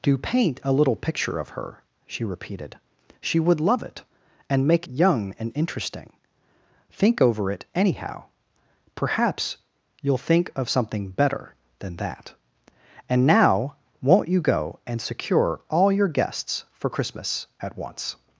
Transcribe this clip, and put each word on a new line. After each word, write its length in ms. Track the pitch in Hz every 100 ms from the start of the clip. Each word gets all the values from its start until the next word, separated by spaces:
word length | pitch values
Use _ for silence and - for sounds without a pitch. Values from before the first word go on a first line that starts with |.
"Do 160 | - 135
paint 420 | - 254 202 123
a 80 | 139
little 240 | 135 147
picture 420 | 110 - - - 85
of 120 | 73
her," 340 | - 50 - _ _ _
she 160 | -
repeated. 560 | 110 90 - 95 73 - _ _ _ _
"She 180 | - 165
would 200 | 160 160
love 240 | 160 240
it, 180 | 147 - _ _ _ _ _
and 160 | 135
make 220 | 139 170 -
young 440 | 127 185 131 98 -
and 140 | 113
interesting. 580 | 143 165 - - - - _ _ _ _ _ _ _ _
Think 320 | - 214 233
over 300 | 127 107 95
it, 140 | 101 -
anyhow: 520 | 170 202 - - - - _ _ _ _ _ _ -
perhaps 640 | 135 - 226 - - - _ _ _ _
you'll 160 | 139 131
think 320 | - 165 175 -
of 120 | 123
something 420 | 131 110 107 95
better 440 | 95 143 - - _ _ _
than 200 | 95 85
that. 360 | 101 - - - _ _ _ _ _ - _
And 200 | 127 131
now 480 | 208 156 98 135 _ _ _
won't 240 | 127 190 -
you 120 | 185
go 380 | 147 85 78 - -
and 120 | 117
secure 600 | - - - 170 92 - _
all 240 | 160 196
your 160 | 196 196
guests 560 | 143 - - - - -
for 180 | _ 135
Christmas 560 | - 123 - 101 - - _
at 160 | 98 90
once?" 400 | 67 - - - _